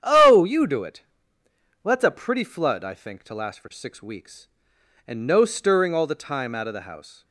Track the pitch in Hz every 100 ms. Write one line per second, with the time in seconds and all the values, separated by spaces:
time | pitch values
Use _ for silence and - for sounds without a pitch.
0 | 247 302 294 220 180 302 240 131 85 -
1 | _ _ _ _ _ _ _ _ 196 247
2 | 202 - - 240 214 - 156 95 95 95
3 | 110 98 - 107 107 - - - 123 -
4 | 104 101 - - _ _ _ _ _ _
5 | - 113 120 196 233 - 202 190 180 165
6 | 156 156 - 139 123 113 110 104 95 78
7 | - - _